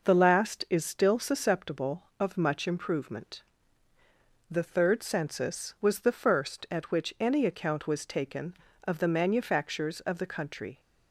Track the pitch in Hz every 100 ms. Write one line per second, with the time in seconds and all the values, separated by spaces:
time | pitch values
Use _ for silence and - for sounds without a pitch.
0 | - 180 180 180 214 - - 175 - -
1 | 190 233 - 277 - 180 - 143 135 156
2 | _ _ 196 185 156 147 - 175 - 160
3 | 127 107 110 - _ _ _ _ _ _
4 | _ _ _ _ _ 170 165 - 175 226
5 | - 190 151 - 123 - - - 208 202
6 | 240 - 254 160 135 - - 170 - 165
7 | - - 226 294 220 - 165 151 - 147
8 | - 156 139 139 156 - _ _ - 170
9 | 175 165 180 226 - 156 - - 156 160
10 | - 175 185 - 147 - 101 131 _ _
11 | _